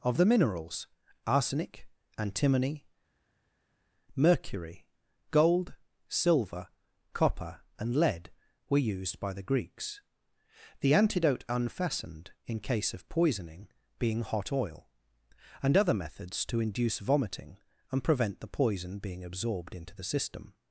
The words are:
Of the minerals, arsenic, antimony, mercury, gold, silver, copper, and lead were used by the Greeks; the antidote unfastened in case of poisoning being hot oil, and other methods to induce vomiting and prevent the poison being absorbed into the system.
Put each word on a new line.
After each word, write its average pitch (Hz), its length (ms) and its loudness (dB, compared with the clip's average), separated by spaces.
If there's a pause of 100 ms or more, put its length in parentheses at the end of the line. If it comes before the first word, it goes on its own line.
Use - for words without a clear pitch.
Of 123 140 2
the 175 80 6
minerals, 123 600 2 (400)
arsenic, 135 600 0 (300)
antimony, 135 720 0 (1300)
mercury, 113 760 0 (420)
gold, 170 460 4 (320)
silver, 107 580 2 (460)
copper, - 480 0 (180)
and 120 160 -2
lead 107 340 0 (380)
were 139 220 2
used 95 280 -6
by 98 140 -4
the 95 100 -8
Greeks; - 600 -4 (800)
the 139 120 4
antidote 175 540 2
unfastened 120 840 -4 (140)
in 110 140 -4
case - 340 -2
of - 140 -14
poisoning 104 640 -2 (300)
being 113 200 0
hot 107 320 -4
oil, 98 380 -4 (760)
and 139 140 6
other 190 160 4
methods 90 540 -6
to 117 120 0
induce 113 400 0
vomiting 107 580 -2 (320)
and - 140 0
prevent 120 380 0
the - 120 -12
poison 98 460 0
being 92 240 -8
absorbed 92 500 -6
into 82 220 -12
the - 140 -10
system. - 460 -6 (140)